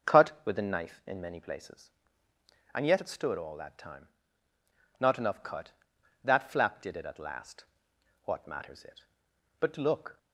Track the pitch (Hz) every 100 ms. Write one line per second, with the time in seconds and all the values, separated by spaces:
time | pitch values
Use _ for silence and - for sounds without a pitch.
0 | - 156 156 - - 101 101 90 82 -
1 | - 95 87 85 - 71 - - - _
2 | _ _ _ _ _ _ _ - 147 185
3 | 185 - 143 90 80 76 73 - 87 69
4 | 78 _ _ _ _ _ _ _ _ _
5 | 131 127 113 - - - - _ _ _
6 | _ _ - 131 - 147 107 - 98 80
7 | 78 - 76 65 - - _ _ _ _
8 | _ _ - 85 - 73 - 69 - -
9 | _ _ _ _ _ _ 156 156 143 147
10 | - - _